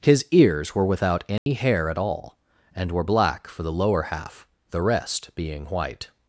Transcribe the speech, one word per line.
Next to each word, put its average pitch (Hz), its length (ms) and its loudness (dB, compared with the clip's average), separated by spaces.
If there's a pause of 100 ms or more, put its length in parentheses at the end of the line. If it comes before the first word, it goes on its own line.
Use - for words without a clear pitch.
His 143 300 4
ears 101 420 4
were 98 120 2
without 92 440 0
any 104 240 -2
hair 107 360 0
at 80 80 -4
all, 95 400 -6 (380)
and 90 160 -4
were 85 120 -2
black 98 460 0
for - 160 -12
the 80 80 -4
lower 90 320 0
half, - 420 -10 (240)
the 87 120 -4
rest - 540 -2
being 76 300 -6
white. 80 440 -6 (180)